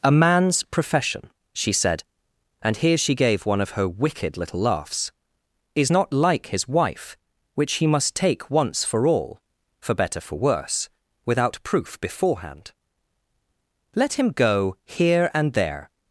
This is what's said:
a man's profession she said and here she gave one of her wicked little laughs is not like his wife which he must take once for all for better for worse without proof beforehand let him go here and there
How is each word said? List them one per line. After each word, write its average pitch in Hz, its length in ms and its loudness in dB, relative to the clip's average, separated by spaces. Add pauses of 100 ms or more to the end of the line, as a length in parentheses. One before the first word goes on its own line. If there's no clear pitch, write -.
a 139 80 6
man's 175 520 4
profession - 640 -2 (240)
she - 180 -2
said 87 320 0 (600)
and 110 140 0
here 165 200 2
she 143 200 0
gave 117 280 2
one 101 160 2
of 98 100 -2
her 98 180 -2
wicked 95 480 -4
little 87 240 -6
laughs 92 500 -2 (640)
is 143 160 0
not 180 240 2
like 151 340 0
his - 220 -6
wife 139 480 -2 (380)
which 147 260 -2
he 160 60 4
must 151 280 0
take - 360 -2
once 143 340 0
for 120 220 0
all 107 340 -2 (400)
for 113 140 -4
better 85 260 -2
for - 160 -10
worse 92 540 -2 (340)
without 120 380 0
proof - 360 -4
beforehand 90 760 -4 (1200)
let 262 200 0
him 262 140 2
go 101 560 2
here 170 480 2
and 151 220 0
there 73 340 -2 (220)